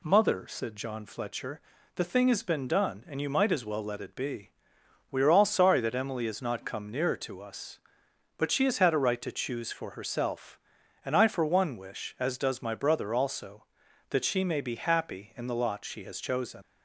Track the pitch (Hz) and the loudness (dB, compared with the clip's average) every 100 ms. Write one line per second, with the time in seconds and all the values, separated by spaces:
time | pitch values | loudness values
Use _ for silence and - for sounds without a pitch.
0 | 156 202 196 95 - - 120 104 113 107 | 6 4 4 0 -4 -8 -8 -6 -8 -8
1 | 107 - 104 - 131 151 _ _ _ - | -8 -8 -6 -6 -10 -12 _ _ _ -4
2 | 175 247 254 220 - 151 127 175 170 98 | 0 2 4 2 0 -2 0 0 0 -4
3 | 170 139 143 143 208 151 107 107 104 101 | -10 -6 -2 2 2 2 0 -2 -2 -4
4 | 98 - 139 120 101 _ _ _ _ _ | -6 -4 -4 -4 -10 _ _ _ _ _
5 | _ 131 139 180 208 - 185 151 113 120 | _ 2 6 6 6 6 6 6 2 -2
6 | 135 127 113 104 123 120 - 110 104 120 | -2 -2 -2 -2 -4 -4 -4 -6 -4 -2
7 | 170 123 - 92 101 - - - _ _ | 0 -2 -6 -10 -12 -12 -14 -16 _ _
8 | _ _ _ - 160 - 269 - 180 156 | _ _ _ -4 -2 2 0 4 4 6
9 | 127 120 127 - - 120 117 - 107 117 | 2 0 -4 -6 -4 -4 -6 -8 -10 -8
10 | 104 - 120 90 - - _ _ _ _ | -6 -2 -2 -2 -12 -20 _ _ _ _
11 | 135 156 214 - 156 180 180 110 95 101 | 0 4 4 4 2 4 2 -2 -10 -10
12 | - - 127 127 135 127 120 107 139 156 | -12 -2 -2 0 -2 0 -4 0 2 2
13 | 104 120 135 - 101 104 _ _ _ _ | 2 0 0 -4 -10 -16 _ _ _ _
14 | _ 135 - 190 185 151 127 113 - 165 | _ -2 0 0 0 -2 -2 -4 2 2
15 | 160 95 104 - 120 120 120 101 - - | 0 -10 -10 -10 -4 0 0 -2 -8 -10
16 | 101 95 - 127 123 107 - _ | -10 -8 -2 -2 -4 -10 -18 _